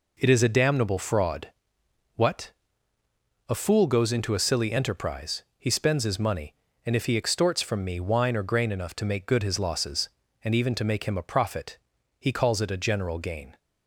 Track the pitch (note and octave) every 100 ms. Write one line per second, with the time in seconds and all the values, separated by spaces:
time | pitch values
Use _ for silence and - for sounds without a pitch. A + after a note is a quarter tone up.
0 | _ _ C3 B2+ A#2+ A#2+ C3 C#3+ G#2+ F#2+
1 | - A2 F2 D2+ - _ _ _ _ _
2 | _ - A#2 - - _ _ _ _ _
3 | _ _ _ _ - A#2+ - G#3+ E3+ A#2+
4 | A2+ A#2+ A2 G2+ - B2+ A2 A#2 B2+ F#2
5 | E2+ C2+ D#2 - _ _ - - D3+ D3+
6 | A2 F#2+ G#2+ F#2 D2 _ _ _ - A#2
7 | - A2+ - - F3 E3+ - G#2 F#2 F2
8 | F2+ A2+ B2 A2+ F#2+ A#2 A#2 G2 F2 -
9 | G#2+ G2+ - B2 G2+ F2 F#2 D#2 - C#2+
10 | - _ _ _ A2+ A#2 B2 A#2 G#2+ G#2+
11 | - F#2+ - C3+ A2 - - - _ _
12 | _ _ C#3 - B2+ G#2 G2+ F#2+ A2+ G#2
13 | F2+ E2 F2 D#2+ C2+ - _ _